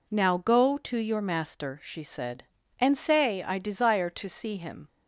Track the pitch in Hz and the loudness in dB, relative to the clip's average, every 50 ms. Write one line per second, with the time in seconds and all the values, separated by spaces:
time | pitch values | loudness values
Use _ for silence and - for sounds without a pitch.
0 | _ _ 208 214 196 185 180 180 - - 233 247 254 269 285 277 - - 247 233 | _ _ 0 2 2 4 2 2 2 4 6 6 6 4 2 -2 -4 -4 -4 -4
1 | 226 214 220 214 202 190 170 165 156 - - _ 151 135 135 151 - - - 165 | -2 -2 -2 -2 -2 -2 -2 -2 -2 -4 -8 _ -8 -8 -8 -8 -12 -12 -12 -12
2 | 151 - - - 127 120 123 123 - _ _ _ _ _ _ _ 247 277 285 269 | -12 -10 -8 -6 -6 -6 -6 -10 -14 _ _ _ _ _ _ _ 2 4 4 2
3 | - - 302 311 294 240 202 190 - - 190 190 185 208 196 - 247 233 214 196 | 2 2 4 4 4 2 0 -2 -4 -4 -6 -4 -4 -6 -2 2 2 4 4 4
4 | 175 175 _ - - 185 - - - 220 208 185 165 151 101 131 151 _ _ _ | 0 -2 _ -8 -10 -10 -10 -8 -6 -6 -6 -6 -8 -10 -12 -12 -16 _ _ _
5 | _ | _